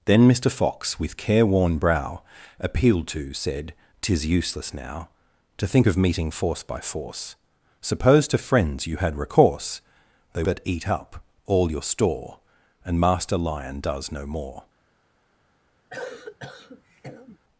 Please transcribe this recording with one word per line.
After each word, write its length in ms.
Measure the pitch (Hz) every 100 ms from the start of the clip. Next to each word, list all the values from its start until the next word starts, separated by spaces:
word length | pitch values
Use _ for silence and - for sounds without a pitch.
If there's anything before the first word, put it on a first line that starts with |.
Then 220 | - 104 123
Mister 220 | 127 127
Fox, 500 | - 78 - - -
with 180 | 78 -
careworn 600 | - 110 113 95 90 80
brow, 460 | 85 78 67 85 _ - - -
Appealed 480 | 92 - 127 90 -
to, 240 | 78 69
said, 400 | 69 - 69 80 - _ _
"'Tis 240 | - 85
useless, 480 | 78 87 - - -
now, 360 | 69 64 76 82 _ _ _ _ -
To 100 | 101
think 200 | 131
of 120 | 113 87
meeting 340 | 92 85 80
force 320 | - 87 78
by 160 | - -
force: 560 | - 80 69 - - - _ _ _ _
Suppose 440 | - 107 127 147 156
to 80 | -
friends 500 | - 127 80 69 -
you 80 | 82
had 200 | 90 73
recourse, 640 | 71 - 120 71 - - _ _ _ _ _
They 140 | 87
but 180 | 85 85 -
eat 240 | 85 -
up 340 | 85 - - - _ -
all 260 | 95 87
your 100 | 73
store, 580 | - - 101 65 - - _ _ _ _
And 160 | 90 85
Master 380 | 87 90 - 92
Lion 420 | 82 76 65 69
does 320 | 76 71 -
no 140 | 76 73
more. 380 | 78 67 65 _ _ _ _ _ _ _ _ _ _ _ _ _ - 480 - - - - - - 254 _ _ - 233 254 208 _